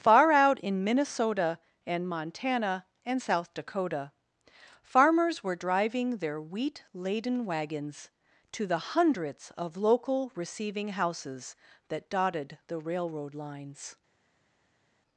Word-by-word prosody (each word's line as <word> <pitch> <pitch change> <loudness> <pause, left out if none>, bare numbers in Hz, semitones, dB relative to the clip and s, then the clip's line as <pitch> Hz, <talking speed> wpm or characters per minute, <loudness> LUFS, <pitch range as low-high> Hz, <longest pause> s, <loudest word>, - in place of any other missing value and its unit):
Far 235 +8 +10
out 275 -2 +7
in 195 -1 -2
Minnesota 220 - +1 0.3
and 175 +1 -3
Montana 185 +4 -2 0.2
and 255 +1 -1
South 175 -7 -1
Dakota 155 -3 -5 0.7
farmers 325 +3 +5
were 185 -2 -2
driving 215 +7 0
their 155 -3 -4
wheat 215 - -6
laden 225 +7 -2
wagons 155 -3 -5 0.4
to 215 - -3
the 170 - -2
hundreds 275 - +1
of 170 +1 -7
local 245 +5 +2
receiving 210 +4 -5
houses 165 -9 -4 0.3
that 155 -1 -7
dotted 165 -6 -1
the 165 -1 -5
railroad 160 -3 -5
lines. 145 -1 -12
185 Hz, 110 wpm, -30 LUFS, 160-235 Hz, 0.7 s, Far